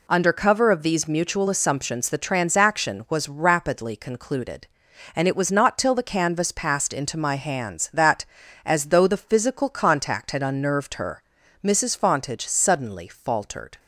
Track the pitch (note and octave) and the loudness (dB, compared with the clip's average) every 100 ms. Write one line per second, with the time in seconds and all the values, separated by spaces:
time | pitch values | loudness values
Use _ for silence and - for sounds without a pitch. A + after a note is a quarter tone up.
0 | - F3 F3 - G3+ G#3 A#3 F3 D#3+ D#3+ | 2 2 4 2 2 4 4 4 2 0
1 | D#3 D#3 E3+ G3+ G3 F#3+ E3 C#3 - A#2+ | 0 -2 -2 -2 -2 0 0 -2 -4 -6
2 | - D3+ - F#3 F3 G3 G#3 G#3 - G2 | -4 -6 -2 0 2 4 2 2 -6 -8
3 | A2+ D#3+ C#3+ C#3+ F3 F3 D#3 A#2 A2+ G#2+ | -4 -4 -4 0 2 2 0 -6 -8 -10
4 | - B2 - C#3 A2+ C2+ - _ _ - | -12 -14 -6 -6 -6 -12 -16 _ _ -20
5 | - - F3+ F3+ F3+ G3+ B3 - C4 B3 | -10 0 0 2 0 4 2 2 0 0
6 | A#3+ G3+ F3 F3 E3+ - D#3+ C#3+ - - | -2 -2 0 0 -4 -4 -2 -2 -2 -6
7 | C#3+ D#3+ D3+ C#3 D3 C3 A2 - - - | -6 -4 -4 -4 -4 -6 -6 -8 -6 2
8 | D#3 C#3+ - _ - - - D#3 D3 F3 | 4 2 -6 _ -20 -16 -2 -2 4 4
9 | F#3 G3 _ A3 A#3 - C#4 - F#3+ D3 | 4 0 _ 2 2 -2 -4 2 2 2
10 | - G#2+ - C#3 C3+ C3+ C#3+ C#3+ C#3 - | 0 -6 -4 -4 -2 -2 -2 -2 -4 -8
11 | F#2 - _ _ _ _ G3 G3+ B3 - | -8 -8 _ _ _ _ 0 0 0 0
12 | G3 C#3+ C3+ A2+ - - - E3+ A#2 F#2 | 2 2 -2 -10 -4 0 2 2 -2 -10
13 | F2 - - A2+ G2+ - A1+ - | -14 -10 -4 -4 -4 -12 -14 -20